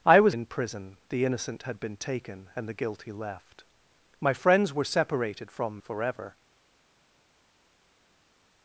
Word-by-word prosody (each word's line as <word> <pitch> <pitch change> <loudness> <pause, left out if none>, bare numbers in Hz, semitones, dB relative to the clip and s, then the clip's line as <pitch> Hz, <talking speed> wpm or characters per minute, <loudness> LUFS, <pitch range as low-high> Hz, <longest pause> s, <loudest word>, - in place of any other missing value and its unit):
I 165 - +13
was 210 0 +7
in 115 -9 -4
prison. 105 -6 -6
The 130 0 +1
innocent 125 -1 -3
had 125 -5 -6
been 105 -1 -8
taken 100 -7 -7
and 115 -3 -6
the - - -6
guilty 110 +1 -6
left. 105 -3 -11 0.6
My 140 - +5
friends 185 - +6
were 145 -1 -1
separated 135 - 0
from 105 -3 -4
forever. 120 +5 -5
120 Hz, 130 wpm, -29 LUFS, 105-135 Hz, 0.6 s, I